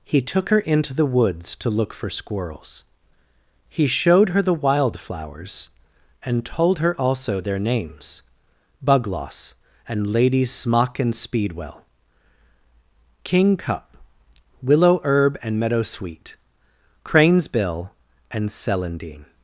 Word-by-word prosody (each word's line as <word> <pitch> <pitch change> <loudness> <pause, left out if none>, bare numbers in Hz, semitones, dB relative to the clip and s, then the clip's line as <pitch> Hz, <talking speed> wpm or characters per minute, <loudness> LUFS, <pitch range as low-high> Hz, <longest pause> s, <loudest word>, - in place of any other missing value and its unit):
He 145 - +2
took 185 +9 -2
her 215 - +5
into 150 -7 0
the 155 +3 +2
woods 115 - 0
to 120 - -3
look 110 -1 -2
for - - -7
squirrels; 90 -6 -7 0.8
he 150 - +1
showed 175 - +5
her 195 +2 +2
the 180 -2 +1
wildflowers 100 - -3 0.5
and 120 -1 -2
told 170 +6 0
her 170 +1 0
also 130 -7 -1
their 100 +1 -3
names: 85 -10 -3 0.6
bugloss, 105 - -1 0.3
and 105 -2 -3
lady's 130 +2 +3
smock 125 -1 +1
and 120 -4 0
speedwell, 100 -9 -3 1.4
king 190 +1 +3
cup, - - -7 0.6
willow 165 +6 +5
herb 140 0 +3
and 110 -2 -3
meadow 115 0 +1
sweet, 90 -6 -6 0.7
crane's 165 +2 +5
bill 95 -5 -3 0.4
and 105 -1 -3
celandine. 85 -8 -4
120 Hz, 115 wpm, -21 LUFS, 100-145 Hz, 1.4 s, her